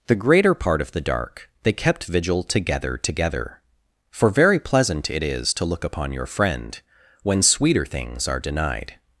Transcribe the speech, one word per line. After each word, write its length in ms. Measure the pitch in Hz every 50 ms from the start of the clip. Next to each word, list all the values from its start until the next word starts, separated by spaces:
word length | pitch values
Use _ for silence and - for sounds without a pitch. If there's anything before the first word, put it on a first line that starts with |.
| _
The 80 | - 120
greater 380 | 98 104 127 165 185 196 - -
part 280 | - - 92 80 76
of 100 | 73 -
the 100 | - 82
dark 480 | 71 - 64 60 60 - _ - - _ _ _ -
they 100 | 113 104
kept 320 | - - 160 160 - -
vigil 380 | - 85 90 82 92 87 90 -
together 540 | - - 107 85 - 69 69 65 65 64
together, 640 | 60 - - 78 82 82 85 - 62 58 - - _ _ _ _ _ _ _ _ _ _ _
for 220 | _ - 117 107
very 280 | 98 139 165 196 202 -
pleasant 520 | _ - - 131 131 - 85 76 - -
it 100 | - 78
is 320 | 76 73 67 62 60 - -
to 120 | - 90
look 180 | 85 85 - -
upon 280 | 82 - - 73 69
your 140 | 67 65 62
friend, 560 | - - - 104 95 73 60 57 55 - - _ _ _ _ _ _ _ _
when 220 | _ 101 98 98 -
sweeter 420 | - - - 139 160 160 98 69
things 420 | - - 69 60 60 60 62 -
are 120 | 73 65 65
denied. 560 | - 71 73 78 78 71 60 52 - - - _ _ _ _ _